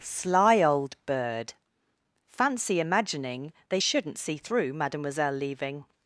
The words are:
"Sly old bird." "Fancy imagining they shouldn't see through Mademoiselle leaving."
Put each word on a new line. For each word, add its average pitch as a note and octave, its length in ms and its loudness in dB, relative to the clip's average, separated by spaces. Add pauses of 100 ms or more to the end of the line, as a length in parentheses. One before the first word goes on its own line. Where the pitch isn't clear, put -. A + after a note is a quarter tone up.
"Sly G3 600 4
old C#3+ 320 2 (100)
bird." A#2+ 480 -2 (720)
"Fancy B3 540 0
imagining D#3+ 720 -2 (140)
they F#3 140 -2
shouldn't G3 400 -2
see D#3 180 -6
through D3+ 380 -2
Mademoiselle D3 580 -2
leaving." C#3 540 -6 (180)